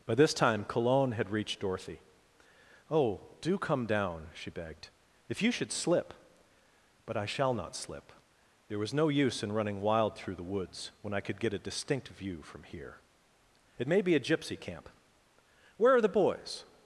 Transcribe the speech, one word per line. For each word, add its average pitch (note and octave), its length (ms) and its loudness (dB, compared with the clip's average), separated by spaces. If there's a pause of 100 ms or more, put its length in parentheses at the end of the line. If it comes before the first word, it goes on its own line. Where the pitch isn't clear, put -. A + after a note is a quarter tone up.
By A2+ 100 0
this D3+ 180 8
time A2 320 2
Cologne B2+ 460 2
had G#2 180 -2
reached G#2+ 300 -2
Dorothy. F#2 420 -6 (880)
"Oh, B2+ 500 0
do F#3 200 0
come C3 260 0
down," F#2 480 0
she - 160 -12
begged. D#2+ 400 -12 (400)
"If - 140 -4
you A#3+ 80 4
should D3 200 -4
slip" - 420 0 (920)
"But A2+ 120 -6
I G#2 80 -2
shall C3 280 0
not F#2 220 -6
slip. - 360 -12 (560)
There G#2+ 120 -6
was G#2 140 -4
no D3+ 160 4
use C#3 340 2
in G#2 80 -4
running G#2 280 0
wild G#2+ 380 2
through - 180 -8
the F2+ 80 -10
woods, F#2 480 -6 (120)
when G#2 100 -6
I G2+ 80 -2
could G#2 180 -6
get A2 140 0
a F#2+ 60 -4
distinct - 480 -6
view F#2 340 -8
from - 220 -16
here. C#2+ 380 -14 (760)
It B2 100 -4
may F3 140 4
be F3+ 140 4
a C#3+ 40 4
gypsy D3+ 400 -2
camp. - 300 -12 (880)
Where B3 160 6
are B3 80 6
the G#3+ 80 4
boys?" F3+ 540 2 (220)